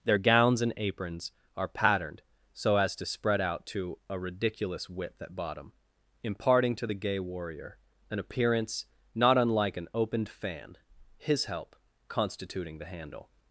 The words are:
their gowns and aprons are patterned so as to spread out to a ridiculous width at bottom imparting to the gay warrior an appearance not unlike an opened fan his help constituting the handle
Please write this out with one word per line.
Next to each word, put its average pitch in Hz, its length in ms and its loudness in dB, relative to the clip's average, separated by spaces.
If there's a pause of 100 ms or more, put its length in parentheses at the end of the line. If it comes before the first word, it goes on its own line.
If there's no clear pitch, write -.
their 107 140 6
gowns 117 460 6
and 117 160 0
aprons 92 540 -6 (260)
are 95 100 -2
patterned 92 540 0 (320)
so 104 240 2
as 98 200 2
to - 80 -8
spread 101 360 0
out 87 260 -4
to 92 320 -6 (100)
a 98 100 -4
ridiculous 92 720 -4
width 90 320 -8
at 87 140 -12
bottom 78 380 -8 (500)
imparting 123 540 2
to 120 100 -4
the 110 100 -4
gay 98 240 -2
warrior 85 600 -8 (300)
an 104 100 -4
appearance 117 680 -2 (280)
not 123 240 6
unlike 110 400 2
an 87 160 -8
opened 113 360 0
fan 78 480 -10 (400)
his 147 280 -2
help 85 300 -8 (340)
constituting 92 720 -4
the 80 60 -10
handle 82 440 -12 (220)